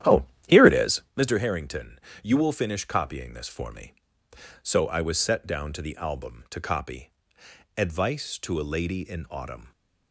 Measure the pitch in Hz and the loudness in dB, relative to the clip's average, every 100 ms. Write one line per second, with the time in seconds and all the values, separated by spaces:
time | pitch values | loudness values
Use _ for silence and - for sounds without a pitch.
0 | 294 - - _ - 190 120 64 55 - | 6 4 4 _ 8 10 10 8 0 -4
1 | _ - 131 110 117 87 69 71 57 - | _ -4 0 0 0 -4 -4 -10 -10 -18
2 | - - 104 135 156 139 110 101 - 95 | -20 -12 0 2 2 0 -2 -2 -2 -2
3 | 71 71 60 58 - - 60 53 50 _ | -2 -8 -10 -12 -12 -10 -10 -10 -18 _
4 | _ _ _ - - - - - 82 82 | _ _ _ -20 -20 -14 0 2 2 -2
5 | 80 82 - 113 - 73 73 73 76 - | -2 -2 0 0 -2 -6 -6 -8 -8 -6
6 | 80 69 60 57 - - - 78 64 62 | -6 -6 -10 -16 -14 -12 -4 -4 -4 -14
7 | - _ _ _ - - _ - 95 80 | -16 _ _ _ -20 -20 _ -4 -2 0
8 | 104 147 - - - 82 73 80 87 92 | -2 -2 -8 -10 -4 -4 -2 -2 -2 -4
9 | - 87 76 73 64 62 55 _ _ _ | -6 -10 -8 -10 -10 -14 -16 _ _ _
10 | _ | _